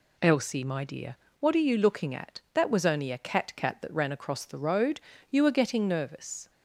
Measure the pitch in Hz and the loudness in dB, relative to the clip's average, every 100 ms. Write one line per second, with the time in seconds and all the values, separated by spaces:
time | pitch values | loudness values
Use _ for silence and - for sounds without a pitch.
0 | _ _ 170 147 - 139 135 135 139 131 | _ _ 4 4 0 -6 -4 -6 -8 -10
1 | 123 - _ _ 294 320 294 226 208 - | -10 -12 _ _ 0 2 2 4 2 2
2 | 151 127 - - _ - 330 202 170 151 | -6 -6 -12 -18 _ -2 2 2 2 0
3 | 139 123 - 190 - - 131 - - 151 | -2 -6 -2 -2 -2 -4 -4 -4 -6 -2
4 | 143 139 - 135 - 139 147 190 262 311 | -2 -4 -6 -6 -6 -6 -2 0 0 -2
5 | - - _ 269 294 277 240 226 202 170 | -12 -20 _ 4 4 4 0 0 0 0
6 | 139 156 - - - _ | -4 -10 -12 -14 -14 _